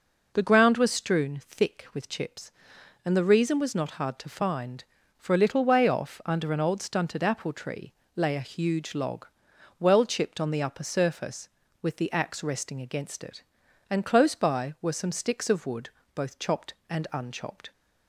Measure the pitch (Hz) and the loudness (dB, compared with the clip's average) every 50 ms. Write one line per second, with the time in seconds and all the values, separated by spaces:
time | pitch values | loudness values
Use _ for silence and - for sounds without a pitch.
0 | _ _ _ _ _ _ _ 208 196 208 220 220 226 233 233 233 247 226 - - | _ _ _ _ _ _ _ -2 4 6 6 8 8 8 6 4 2 2 2 -4
1 | _ - 190 160 143 135 143 139 - _ - - 208 - _ - - - _ 143 | _ 2 2 2 2 0 -4 -10 -12 _ -2 -2 -2 -2 _ -14 -20 -10 _ -10
2 | - _ - - - - _ - - - _ _ _ - - - - - _ _ | -10 _ -8 -8 -8 -8 _ -16 -18 -18 _ _ _ -20 -20 -20 -20 -20 _ _
3 | _ 175 180 185 175 185 208 220 240 233 302 285 233 - - 180 156 139 - - | _ 2 2 2 6 6 6 6 6 2 0 0 0 -2 -2 -4 -4 -4 -4 -4
4 | 147 135 127 - - 143 - - 202 190 165 131 120 123 123 127 - _ _ _ | -4 -4 -4 -8 -14 -16 -6 -4 -2 -2 -2 -4 -6 -8 -12 -14 -16 _ _ _
5 | _ _ _ _ - - 185 175 202 220 - 269 262 254 254 254 254 202 131 - | _ _ _ _ -2 0 4 4 4 4 4 2 4 4 4 6 6 4 2 0
6 | - - - - - - 165 165 170 151 156 151 151 165 196 196 - - - 190 | -2 -6 -12 -10 -4 -2 -2 -2 -2 -2 -2 0 0 0 0 -2 -6 -4 -2 -2
7 | 175 160 - 156 165 196 220 - - 165 143 - - - - - - - _ _ | -2 -2 -4 -2 -2 -2 -2 -2 -6 -8 -8 -8 -10 -10 -10 -10 -12 -18 _ _
8 | _ _ _ 180 170 151 143 139 131 - - - 165 170 165 160 151 - - 147 | _ _ _ -2 -2 0 -2 -4 -6 -10 -6 -4 -2 0 0 -2 -4 -6 -6 -4
9 | 135 127 123 117 - - _ _ _ _ _ _ - - _ _ 175 180 196 214 | -4 -4 -6 -10 -14 -20 _ _ _ _ _ _ -20 -20 _ _ 4 6 6 6
10 | 240 - - - 165 - _ - 160 151 151 147 143 135 _ - 156 - - 190 | 4 2 0 -4 -4 -4 _ -4 -4 -2 -2 -2 -2 -4 _ -8 -10 -4 0 2
11 | 180 170 - - - - - - - _ _ _ _ _ _ _ - 165 - - | 2 2 0 -4 -10 -10 -10 -14 -18 _ _ _ _ _ _ _ -6 -6 -4 -4
12 | 170 - - 170 156 - - - - 151 139 - - - 143 131 127 123 - 143 | -6 -2 -2 -2 -2 -2 -6 -8 -6 -6 -6 -6 -8 -10 -10 -12 -10 -8 -8 -8
13 | 143 - - - - - - - _ _ _ _ _ _ _ _ _ _ 196 196 | -8 -8 -12 -14 -14 -16 -16 -18 _ _ _ _ _ _ _ _ _ _ -4 -2
14 | 196 - - 233 285 311 - _ - 160 139 127 127 143 156 _ - 170 151 - | 0 4 6 6 6 4 2 _ 0 0 2 0 -4 -6 -8 _ -4 -4 -4 -2
15 | - 180 165 - - 240 233 - - - 214 170 - 135 120 117 127 - _ _ | -4 -4 -4 -2 -4 -4 -4 -2 0 0 0 0 0 -6 -8 -8 -10 -12 _ _
16 | _ _ _ - 143 - - _ - - 160 - - - - _ _ _ 170 160 | _ _ _ -6 -6 -6 -6 _ -2 -2 -2 -2 -2 -18 -20 _ _ _ -6 -6
17 | 156 - - 139 123 123 123 - - - - _ - - _ _ _ _ _ _ | -6 -4 -6 -8 -8 -8 -10 -10 -12 -12 -12 _ -20 -20 _ _ _ _ _ _
18 | _ | _